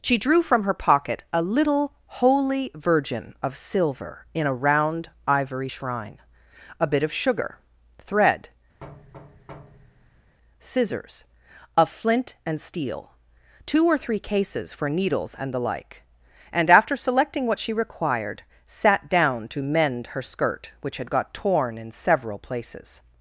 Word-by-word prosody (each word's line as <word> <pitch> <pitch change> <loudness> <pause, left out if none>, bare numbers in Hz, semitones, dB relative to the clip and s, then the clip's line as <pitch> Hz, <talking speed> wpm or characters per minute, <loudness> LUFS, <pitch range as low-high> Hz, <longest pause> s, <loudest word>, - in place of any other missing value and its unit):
She 245 - +5
drew 305 +10 +4
from 245 -9 +3
her 195 0 +1
pocket 145 -5 +2
a 165 0 +1
little 285 - +1
Holy 270 +1 +2
Virgin 150 -7 -1
of 130 - -3
silver 165 -10 0
in 155 -2 -1
a 135 - 0
round 150 +5 +1 0.2
ivory 135 -2 0
shrine, 125 -5 -7 0.6
a 165 - +3
bit 145 -2 0
of 155 0 -1
sugar, 255 -2 -1 0.4
thread, - - +2 2.1
scissors, 245 -4 -1 0.5
a 165 - +8
flint 230 +8 -1
and 160 -2 -3
steel, - - -6 0.5
two 310 +3 +3
or 325 -2 +5
three 230 -6 -3
cases 200 -1 -1
for 150 - -4
needles 185 +5 -1
and 135 -1 -7
the 125 - -2
like, 120 - -6 0.5
and 170 0 +1
after 220 +10 +8
selecting 265 +2 +1
what 220 -3 0
she 225 - -2
required, 225 0 -3 0.2
sat 205 -2 +3
down 145 - +3
to 140 +4 -6
mend 140 -5 0
her - - -7
skirt, - - -2
which - - -6
had - - -8
got - - -1
torn 125 - 0
in 115 0 -13
several 115 - +1
places. 120 -2 -5
165 Hz, 140 wpm, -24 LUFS, -, 2.1 s, a